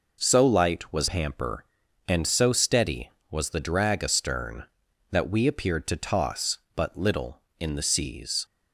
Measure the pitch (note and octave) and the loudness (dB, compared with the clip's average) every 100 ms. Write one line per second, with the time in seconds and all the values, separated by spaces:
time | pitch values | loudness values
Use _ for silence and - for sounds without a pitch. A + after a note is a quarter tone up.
0 | _ _ - B2+ C3+ G2 F2 E2 - D#2 | _ _ 4 6 6 6 4 0 -4 -2
1 | C#2+ F#2 D2+ - B1+ G#1+ _ _ _ _ | -2 -2 -4 -4 -6 -8 _ _ _ _
2 | - F2 D#2+ - B2 A#2+ - B2 G2+ B1+ | -2 0 0 2 2 4 2 2 2 -4
3 | - _ _ D#2 D#2 E2 D2 F2 G#2+ G2+ | -8 _ _ -6 -4 -4 -2 0 2 0
4 | - - - B1+ A1+ A1+ - _ _ _ | 0 -2 -2 -4 -6 -12 -18 _ _ _
5 | _ F2+ C#2 A2 C3 - F#2+ D#2+ - E2 | _ -2 0 2 2 0 -2 -2 -2 -6
6 | - G2+ C2 - - - _ - E2 - | 0 0 0 -2 -6 -6 _ -4 -4 0
7 | G2+ F2 A#1+ - _ _ D#2+ D2 - - | 0 0 -6 -12 _ _ -4 -2 -2 -2
8 | D2 - - - - _ _ | -2 -10 -8 -8 -8 _ _